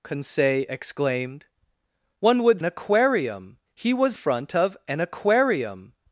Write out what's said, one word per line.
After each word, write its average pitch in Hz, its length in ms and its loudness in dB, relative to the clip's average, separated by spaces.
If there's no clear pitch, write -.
Conseil 135 640 -2
exclaimed. 131 760 -6
"One 240 240 4
would 226 200 4
aquarium 165 960 0
he 240 200 -2
was 254 240 0
front 135 420 -4
of 190 220 0
an 143 100 -4
aquarium!" 165 960 0